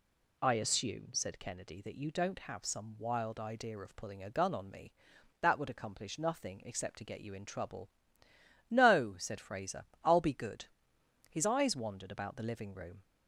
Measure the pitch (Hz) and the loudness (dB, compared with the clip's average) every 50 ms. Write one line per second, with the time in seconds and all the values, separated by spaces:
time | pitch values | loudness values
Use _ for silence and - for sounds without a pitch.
0 | _ _ _ _ _ _ _ _ - 131 123 110 110 - - - - 110 98 104 | _ _ _ _ _ _ _ _ 2 4 4 4 2 2 2 2 2 -2 -4 -6
1 | 104 107 - - - 95 85 - - 104 92 90 92 - 78 95 104 110 - - | -10 -6 -4 -4 -4 -4 -6 -8 -10 -10 -10 -10 -10 -12 -12 -10 -10 -10 -8 -6
2 | 139 160 - - 175 185 185 - - - 120 95 - - - 110 107 110 110 110 | -6 -4 0 0 -2 -2 -2 -8 -10 -10 -10 -6 -6 -6 -4 -4 -6 -10 -10 -6
3 | 107 117 120 120 113 110 107 113 110 110 113 110 - 113 110 101 95 - - - | -2 0 0 0 0 -2 -4 -6 -6 -6 -6 -6 -6 -6 -6 -6 -8 -10 -12 -12
4 | - 101 101 98 95 107 - 156 175 196 160 101 95 98 - 90 - - _ _ | -10 -10 -10 -8 -10 -2 2 4 4 4 2 -2 -6 -8 -12 -14 -16 -16 _ _
5 | _ - - - - _ _ _ - 170 143 - 143 - 120 - - 107 95 - | _ -20 -20 -20 -20 _ _ _ 4 4 4 4 0 -6 -6 -8 -8 -10 -8 -10
6 | 107 101 - - 156 165 160 - - 95 92 - - - - - 131 - - - | -10 -10 -6 -2 -2 -2 -2 -2 -8 -10 -10 -10 -12 -6 -4 -4 -4 -4 -6 -8
7 | 110 - 101 - 101 104 95 95 101 - - 131 107 - - 95 95 - _ _ | -10 -10 -10 -10 -8 -10 -10 -10 -10 -8 -4 -4 -4 -4 -6 -12 -12 -12 _ _
8 | _ _ _ _ - _ - - - - - _ _ _ 226 247 254 233 202 156 | _ _ _ _ -20 _ -20 -20 -20 -20 -20 _ _ _ 6 10 10 10 10 8
9 | 123 104 95 98 - - 110 - - - 104 95 98 95 - - - _ - _ | 6 2 -4 -6 -4 -4 -4 -6 -6 -8 -6 -6 -6 -6 -8 -8 -12 _ -20 _
10 | - 160 170 175 160 160 123 - - - 57 - - _ _ _ _ _ _ _ | 6 8 8 8 8 4 0 0 -6 -8 -6 -10 -14 _ _ _ _ _ _ _
11 | _ _ _ _ - _ - 165 147 208 240 269 285 254 - 135 110 107 98 95 | _ _ _ _ -20 _ 0 2 4 4 6 4 4 2 2 0 -4 -4 -6 -6
12 | 95 92 101 - 101 98 - - 110 113 117 - 110 101 95 95 87 85 87 95 | -10 -8 -6 -4 -4 -4 -4 -4 -2 -2 -2 -4 -6 -8 -8 -8 -10 -10 -12 -14
13 | - _ _ _ _ | -18 _ _ _ _